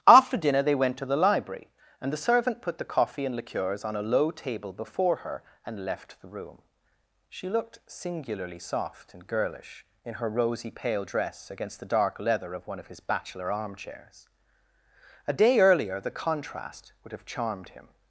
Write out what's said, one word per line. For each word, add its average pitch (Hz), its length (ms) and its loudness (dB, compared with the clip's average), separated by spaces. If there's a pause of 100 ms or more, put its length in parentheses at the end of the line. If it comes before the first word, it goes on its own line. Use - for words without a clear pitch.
After 254 280 12
dinner 139 280 2
they 147 120 4
went 127 220 2
to 139 80 -8
the 131 100 0
library, 127 540 0 (320)
and 139 100 -4
the 151 140 -8
servant 240 380 2
put 165 160 -6
the 143 60 -4
coffee 131 400 0
and 127 100 -4
liqueurs 104 500 -4
on 107 100 -4
a 104 60 -2
low 127 300 2
table 104 420 -8
before 170 440 -2
her 71 260 -10 (200)
and 104 220 -8
left - 360 -8
the 95 60 -18
room. 90 320 -12 (720)
She - 200 -10
looked 220 360 -4
singularly 104 720 -6
soft - 560 -6
and 87 140 -18
girlish, 101 580 -4 (180)
in 113 120 -10
her 113 140 -4
rosy 117 420 -2
pale 107 340 -4
dress, - 460 -6
against 104 280 -10
the - 60 -12
dark 104 340 2
leather 104 360 -2
of 90 100 -8
one 95 140 -8
of 87 80 -16
his - 120 -14
bachelor 92 520 -4
armchairs. 101 760 -10 (1000)
A - 60 -2
day 226 260 4
earlier 139 420 4
the 120 80 -6
contrast - 840 -6 (100)
would 110 80 -14
have 104 140 -12
charmed 104 440 -6
him. - 200 -20 (220)